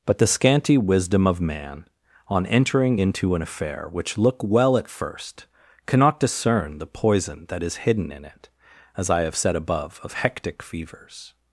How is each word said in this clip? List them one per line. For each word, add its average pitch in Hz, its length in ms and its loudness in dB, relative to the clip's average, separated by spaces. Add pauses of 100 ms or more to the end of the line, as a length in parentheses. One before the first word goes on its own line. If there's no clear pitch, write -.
But 104 120 2
the 113 100 6
scanty 143 500 4
wisdom 95 500 2
of 87 120 0
man, 76 460 -6 (420)
on 92 180 0
entering 127 540 2
into 95 380 2
an 82 80 -2
affair 78 480 -8
which 85 280 -6
look 123 240 2
well 120 340 4
at - 120 -2
first, - 580 -10 (400)
cannot 139 340 4
discern 98 580 0
the 78 80 -10
poison 87 600 0
that 85 140 -6
is 85 140 -4
hidden 98 360 0
in 71 120 -14
it, - 240 -20 (480)
as 95 120 -4
I 85 140 2
have 80 120 -2
said 87 220 0
above 78 460 -4
of - 100 -12
hectic - 500 -4
fevers. - 720 -14 (200)